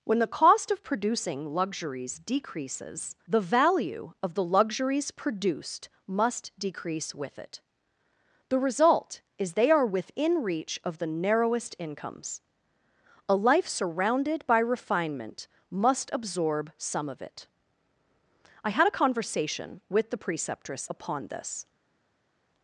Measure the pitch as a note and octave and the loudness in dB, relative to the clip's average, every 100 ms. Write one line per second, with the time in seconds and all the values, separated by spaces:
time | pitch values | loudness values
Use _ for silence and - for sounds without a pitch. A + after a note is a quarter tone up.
0 | - A3+ A3+ - D#4+ A4 - G4 - B3 | 2 2 2 6 6 6 2 -6 -2 -2
1 | G3+ A#3 - C#3 D3+ D#3 G3 F#3 D#3+ B2+ | 0 -2 -4 -6 -4 -2 -2 -4 -6 -6
2 | B2+ D#3+ E3 C#4 - E3 C3+ - - D#3+ | -8 -10 -4 -4 -4 -10 -8 -10 -10 -10
3 | - - - A3 F3 A#3+ D#4 F#4 E3+ - | -12 -14 -2 0 2 4 4 4 -2 -6
4 | E3 _ F#3 E3 F3 F#3+ A3 A3 C4 C#4 | -10 _ -4 -2 4 4 4 0 0 -2
5 | - - D4 G#3 G3 C#3+ - - - _ | -4 -6 -4 0 -2 -2 -8 -14 -16 _
6 | - F#3+ A#3 - - _ G3 E3 F3 D#3+ | -6 0 0 0 -14 _ -6 -6 -6 -6
7 | - - C#3 - - - _ _ _ _ | -6 -8 -10 -10 -16 -18 _ _ _ _
8 | _ _ _ _ _ C4 C4+ A#3+ D#4+ C4+ | _ _ _ _ _ 0 0 6 6 6
9 | - - _ - F#3+ F#3+ B3+ D#4+ A#3+ F#3 | 0 -18 _ -6 -2 4 6 6 4 0
10 | - - D#4 F4 G#3+ D#3+ - - - D#3+ | -4 -2 0 2 0 -4 -4 -6 -6 -4
11 | E3 D#3+ F#3 A3 A#3 A#3 - - D#3+ D3 | -4 -2 2 2 2 0 -4 -10 -10 -8
12 | C3 - - - _ _ _ _ _ _ | -10 -12 -14 -14 _ _ _ _ _ _
13 | _ _ - G3 A3 D#4 - - F#3 D#3+ | _ _ 0 4 6 4 2 -4 -2 0
14 | G3 B3+ C#4+ D#4 - A3+ A#3 B3 - F#3+ | 2 2 0 -2 2 2 4 -2 0 0
15 | E3 C#3 A2 - - _ _ F3+ A#3 C4 | 0 -4 -8 -12 -18 _ _ 2 4 2
16 | - C4 A3 F3 D#3+ D3+ D3+ _ - F3 | -2 -6 -4 0 0 0 -4 _ -6 -4
17 | D3+ B2 - - - _ _ _ _ _ | -4 -8 -14 -16 -20 _ _ _ _ _
18 | _ _ _ _ _ - G#3+ G3+ F#4 - | _ _ _ _ _ -8 -4 4 4 4
19 | C#4 A#3 - F3 D#3 - D#3+ F3 _ G3+ | 2 2 -2 -2 -2 -4 -10 -14 _ 0
20 | A3 A3+ - D#3+ - C3 - C3+ - - | 0 -6 -4 -4 -4 -8 -8 -10 -10 -10
21 | - D3 A#2+ - - - - _ _ _ | -6 -6 -6 -10 -10 -12 -14 _ _ _
22 | _ _ _ _ _ _ | _ _ _ _ _ _